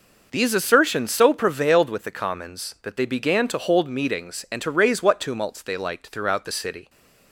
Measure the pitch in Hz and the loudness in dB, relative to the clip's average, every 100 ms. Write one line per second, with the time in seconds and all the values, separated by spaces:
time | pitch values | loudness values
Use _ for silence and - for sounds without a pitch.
0 | _ _ _ - 240 208 - 240 302 156 | _ _ _ -2 0 0 4 4 4 0
1 | 113 - 240 277 214 139 143 170 151 110 | -4 4 4 6 0 0 4 4 4 -2
2 | - - 98 90 85 90 - - 104 113 | -8 -6 -6 -6 -10 -12 -14 -12 -10 -4
3 | 123 127 139 202 240 - - 175 151 127 | -4 -2 0 0 -2 -4 2 2 2 -4
4 | 139 92 87 - - 120 160 147 220 220 | -4 -4 -6 -16 -10 -8 -2 2 2 4
5 | 190 196 - 117 104 - - 92 92 85 | 2 2 -4 -6 -6 -8 -8 -6 -6 -6
6 | - 110 104 98 - - 92 85 - _ | -12 -6 -2 -2 -4 -8 -8 -10 -18 _
7 | _ _ _ | _ _ _